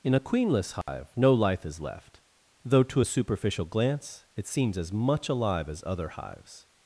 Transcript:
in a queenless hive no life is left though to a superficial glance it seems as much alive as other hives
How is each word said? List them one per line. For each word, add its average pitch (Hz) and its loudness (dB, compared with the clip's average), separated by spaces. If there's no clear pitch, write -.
in 131 4
a 202 4
queenless 208 0
hive 67 -8
no 131 6
life 101 2
is 78 -8
left - -12
though 131 6
to - 0
a 127 4
superficial 104 -2
glance 123 -2
it 107 -8
seems 117 -2
as 87 -6
much 127 0
alive 101 -2
as 78 -10
other 87 -4
hives - -16